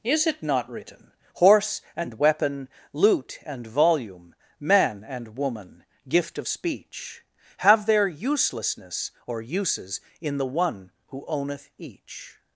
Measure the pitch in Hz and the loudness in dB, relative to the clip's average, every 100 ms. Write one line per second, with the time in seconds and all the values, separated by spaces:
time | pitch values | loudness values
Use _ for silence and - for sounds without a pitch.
0 | 226 302 330 - 156 131 120 117 - - | 0 0 0 -2 -2 -2 -2 -12 -12 -20
1 | - _ _ - 180 208 - - _ - | -20 _ _ 6 8 8 4 -10 _ -8
2 | 165 113 147 151 147 139 131 _ _ 143 | -8 2 2 4 -2 -2 -12 _ _ 2
3 | 208 170 - - - 131 113 117 165 156 | 4 2 -2 -14 -10 -10 -4 2 4 4
4 | 110 90 87 _ _ _ 147 196 143 104 | -2 -12 -20 _ _ _ 2 4 4 -2
5 | 110 127 113 113 139 113 90 87 _ _ | -8 -8 -8 -2 -2 -2 -10 -20 _ _
6 | 131 165 170 - 123 - 175 120 _ - | 0 0 0 -8 -6 -6 -6 -6 _ -14
7 | - - _ _ _ - 190 220 202 214 | -14 -16 _ _ _ 0 4 6 4 2
8 | 196 151 233 294 - 120 104 - 92 - | 2 -2 -4 -2 -2 -4 -6 -8 -10 -10
9 | - _ - 113 113 175 185 - 95 - | -10 _ -6 -6 -4 -4 -2 -4 -8 -12
10 | _ _ 160 143 135 139 175 101 92 _ | _ _ -4 -2 -2 0 -2 -2 -16 _
11 | _ 131 - 151 139 143 - _ 160 - | _ -12 -4 -4 -4 -8 -12 _ -14 -14
12 | - - - - _ | -16 -16 -16 -20 _